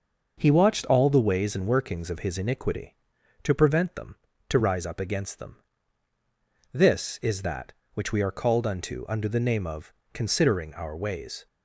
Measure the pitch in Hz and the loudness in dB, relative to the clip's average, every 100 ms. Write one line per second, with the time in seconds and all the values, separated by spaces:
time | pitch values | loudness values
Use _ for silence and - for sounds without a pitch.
0 | _ _ _ _ 151 151 202 - - 123 | _ _ _ _ 4 6 4 2 2 4
1 | 139 139 107 92 101 98 95 131 - 85 | 6 4 4 2 0 -2 0 0 0 -8
2 | 85 82 101 87 101 135 101 - - _ | -6 -4 -4 -4 -4 -2 -4 -4 -10 _
3 | _ _ _ _ - 139 151 156 180 - | _ _ _ _ -2 4 4 4 -2 -8
4 | 57 - _ _ _ 131 107 92 85 - | -14 -18 _ _ _ 2 2 0 -4 -8
5 | 92 98 98 - - - _ _ _ _ | -4 -4 -6 -12 -16 -18 _ _ _ _
6 | _ _ _ _ _ _ _ 127 180 92 | _ _ _ _ _ _ _ 4 4 4
7 | - - 113 98 95 67 - _ _ - | -4 -4 -4 -2 -4 -6 -12 _ _ -6
8 | 101 107 98 - 123 117 113 92 - 64 | -2 0 -2 0 2 2 0 -4 -6 -8
9 | - 110 104 117 123 110 87 78 - _ | -4 -4 -2 0 0 0 -2 -8 -12 _
10 | _ - 113 - 151 92 78 80 80 80 | _ -6 -2 2 2 0 -4 -10 -10 -6
11 | 104 87 62 - _ _ | -6 -6 -10 -16 _ _